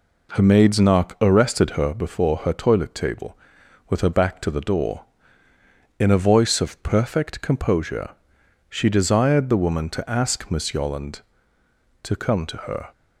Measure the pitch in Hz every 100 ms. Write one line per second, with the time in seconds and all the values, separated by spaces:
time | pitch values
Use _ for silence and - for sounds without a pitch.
0 | _ _ _ - 98 101 107 104 98 92
1 | 90 - 104 95 120 - 92 - 73 90
2 | 80 - 82 78 90 82 123 107 76 -
3 | 67 57 - - _ _ _ _ _ 92
4 | 92 90 92 - - 73 90 92 58 52
5 | _ _ _ _ _ _ _ _ _ _
6 | 101 98 98 110 117 - - - - 107
7 | 123 160 151 - - 135 - 87 80 57
8 | - - _ _ _ _ _ - 113 101
9 | 92 107 135 147 135 110 87 82 80 -
10 | - 117 127 - - 78 - 76 71 71
11 | 71 - _ _ _ _ _ _ _ _
12 | - 101 - 101 80 - - - - _
13 | _ _